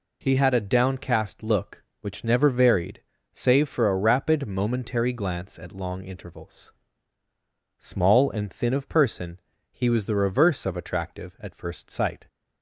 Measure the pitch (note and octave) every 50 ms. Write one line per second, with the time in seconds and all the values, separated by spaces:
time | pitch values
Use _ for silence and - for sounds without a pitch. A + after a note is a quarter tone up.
0 | _ _ _ _ - C3+ C3+ C3 C#3 C3+ B2+ A#2+ G#2+ G2 B2+ A#2+ B2 C3 C3+ B2
1 | - - B2+ A2 A2 G2+ - _ - A2 A2 F#2 - _ - _ _ _ _ _
2 | - G2+ - - - A2+ A#2 B2 C#3+ C#3+ B2 B2 B2+ B2 A2 F2+ E2+ F#2 - -
3 | _ _ _ _ _ _ _ - - B2+ B2+ C#3 D3+ D3 - - A#2 G#2 F#2+ F#2+
4 | G2+ A2 A#2+ C3+ - - D#3+ D3 C3+ G#2+ F#2+ G2 G2 A2 B2 C3 B2 - - A#2+
5 | A#2 B2+ B2+ A#2+ G#2 F#2 F2 F2 F2 - - - F2 F2+ G2 F#2+ F#2 F2+ F#2 F#2
6 | G2 G2 F#2 F2 - F2+ E2+ - D#2+ _ - - - - _ _ _ _ _ _
7 | _ _ _ _ _ _ _ _ _ _ _ _ _ _ _ _ - - - G2+
8 | F2+ F#2+ G#2 B2 C#3 B2 - G#2+ G#2 G2+ - - - A#2+ B2+ C#3 - _ - E3
9 | C#3+ A#2 - - F2+ E2+ F2 - _ _ _ _ _ _ _ _ B2+ A#2+ A#2 A2+
10 | G2+ A2 G#2+ G2+ G2+ G2 F#2+ B2 D#3 F3 D3 - - G2 F2 F2+ - - - E2+
11 | E2 - _ - F2+ F#2 _ _ - F#2+ _ _ - E2+ E2 - - _ - -
12 | A2+ F2+ E2+ - - _ _ _ _ _ _ _